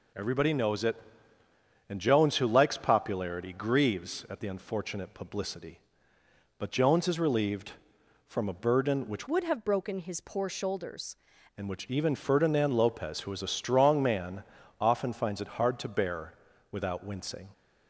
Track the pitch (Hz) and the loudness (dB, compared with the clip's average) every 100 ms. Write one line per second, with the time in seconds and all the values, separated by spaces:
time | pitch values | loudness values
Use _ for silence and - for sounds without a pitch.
0 | _ - 104 131 147 147 110 104 113 - | _ -6 -2 2 2 2 2 2 0 -2
1 | - - _ _ _ _ _ _ _ 101 | -14 -20 _ _ _ _ _ _ _ -4
2 | 98 143 156 - 120 120 147 - - 110 | 4 6 6 2 4 6 4 0 2 2
3 | - 95 90 87 92 90 104 131 139 95 | 2 -4 -4 -6 -8 -8 0 2 2 0
4 | 92 - - 101 104 92 - 107 - 104 | -6 -14 -12 -8 -8 -8 -6 -6 -6 -8
5 | 90 - 90 101 92 87 82 82 _ _ | -10 -12 -8 -6 -6 -10 -16 -18 _ _
6 | _ _ _ _ _ _ 101 - 131 170 | _ _ _ _ _ _ -6 4 4 4
7 | 180 165 165 113 104 101 - - _ _ | 2 0 2 2 2 -2 -8 -20 _ _
8 | _ _ _ - 104 90 117 127 135 139 | _ _ _ -4 -4 -2 2 2 2 -2
9 | 107 104 - 339 339 269 208 202 196 190 | -4 -8 -2 -2 -2 -4 0 -2 -2 -8
10 | 175 170 - 196 196 - 190 190 170 - | -8 -12 -8 -6 -6 -4 -4 -4 -8 -10
11 | - - _ _ - - 98 95 - 131 | -14 -14 _ _ -20 -10 -6 -6 -2 0
12 | 156 131 - 139 160 147 147 120 117 - | 0 0 2 4 4 2 2 4 2 2
13 | 78 78 - 98 92 - - 127 143 151 | -8 -6 -8 -8 -6 -6 2 6 6 6
14 | 131 104 90 95 - - - _ 110 120 | 2 0 -4 -12 -14 -20 -20 _ 2 2
15 | 127 110 110 104 104 - 120 127 120 104 | -2 -2 -2 -2 -8 0 0 0 -4 0
16 | 92 85 78 - _ _ _ 101 92 90 | 0 -2 -8 -18 _ _ _ -6 -4 -4
17 | 98 98 - - 98 _ _ _ | -6 -8 -8 -12 -16 _ _ _